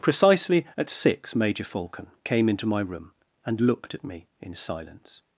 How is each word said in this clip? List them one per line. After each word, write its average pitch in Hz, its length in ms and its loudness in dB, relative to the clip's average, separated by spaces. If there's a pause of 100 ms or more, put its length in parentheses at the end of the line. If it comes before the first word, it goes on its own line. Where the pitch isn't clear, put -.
"'Precisely 180 640 4 (120)
at 147 100 -4
six - 480 0
Major 104 300 0
Falcon 87 420 -8 (160)
came 113 260 2
into 107 160 0
my 104 160 0
room, 87 300 -8 (340)
and 117 140 -4
looked 120 340 0
at - 120 -12
me 87 240 -14 (120)
in 87 140 -14
silence. - 680 -10 (160)